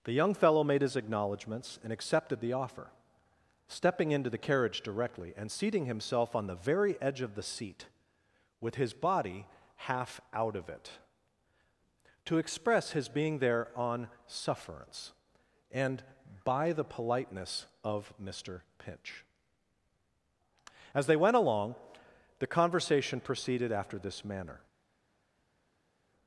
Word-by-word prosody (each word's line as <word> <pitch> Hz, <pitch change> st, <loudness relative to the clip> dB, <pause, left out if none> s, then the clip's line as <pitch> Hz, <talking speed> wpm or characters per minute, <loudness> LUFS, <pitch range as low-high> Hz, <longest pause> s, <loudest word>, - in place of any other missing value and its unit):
The 115 Hz, -, -3 dB
young 160 Hz, +10 st, +5 dB
fellow 160 Hz, -6 st, +7 dB
made 140 Hz, -1 st, +4 dB
his 140 Hz, -1 st, +2 dB
acknowledgments 110 Hz, 0 st, -3 dB
and 115 Hz, 0 st, -6 dB
accepted 135 Hz, 0 st, 0 dB
the 120 Hz, +1 st, -1 dB
offer; 130 Hz, -2 st, -5 dB, 0.8 s
stepping 180 Hz, -2 st, +2 dB
into 140 Hz, -4 st, +1 dB
the 115 Hz, -, -4 dB
carriage 135 Hz, -4 st, +2 dB
directly, 105 Hz, -5 st, -5 dB
and 105 Hz, +1 st, -8 dB
seating 205 Hz, -5 st, 0 dB
himself 120 Hz, 0 st, -1 dB
on 105 Hz, -, 0 dB
the 90 Hz, -, -6 dB
very 185 Hz, -, +2 dB
edge 135 Hz, -1 st, -1 dB
of 120 Hz, -5 st, -5 dB
the 105 Hz, -, -7 dB
seat -, -, -8 dB, 0.7 s
with 115 Hz, 0 st, -5 dB
his 125 Hz, -4 st, 0 dB
body 95 Hz, +1 st, 0 dB, 0.3 s
half 125 Hz, -2 st, -4 dB
out 110 Hz, 0 st, -1 dB
of 95 Hz, -4 st, -8 dB
it, -, -, -13 dB, 1.3 s
to 165 Hz, -, +3 dB
express 220 Hz, +4 st, +2 dB
his 145 Hz, -7 st, -2 dB
being 150 Hz, +4 st, 0 dB
there 120 Hz, -2 st, +2 dB
on 120 Hz, -1 st, -2 dB, 0.2 s
sufferance, 120 Hz, 0 st, -7 dB, 0.6 s
and 130 Hz, 0 st, -1 dB, 0.4 s
by 145 Hz, -, +2 dB
the 155 Hz, -2 st, 0 dB
politeness 120 Hz, -8 st, -3 dB, 0.2 s
of 105 Hz, -1 st, -4 dB
Mister 95 Hz, -3 st, -10 dB, 0.2 s
Pinch. -, -, -13 dB, 1.7 s
As 140 Hz, +2 st, +2 dB
they 160 Hz, -1 st, +8 dB
went 200 Hz, +8 st, +7 dB
along, 110 Hz, -, +4 dB, 0.6 s
the -, -, -1 dB
conversation 170 Hz, -6 st, +3 dB
proceeded 125 Hz, -1 st, -1 dB
after 100 Hz, 0 st, -3 dB
this 100 Hz, -1 st, -8 dB
manner. 95 Hz, -8 st, -9 dB
125 Hz, 130 wpm, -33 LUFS, 105-150 Hz, 1.7 s, they